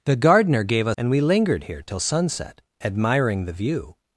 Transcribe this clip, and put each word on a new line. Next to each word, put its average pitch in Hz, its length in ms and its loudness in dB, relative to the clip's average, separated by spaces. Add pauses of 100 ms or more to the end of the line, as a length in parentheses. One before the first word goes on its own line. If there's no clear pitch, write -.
The 139 100 2
gardener 156 480 4
gave 110 240 0
us 113 100 0
and 120 140 -2
we 139 80 2
lingered 170 460 2
here 78 180 -10
till 95 160 -8
sunset, - 600 -4 (200)
admiring 110 640 0
the 87 60 -6
view. 95 460 -6 (200)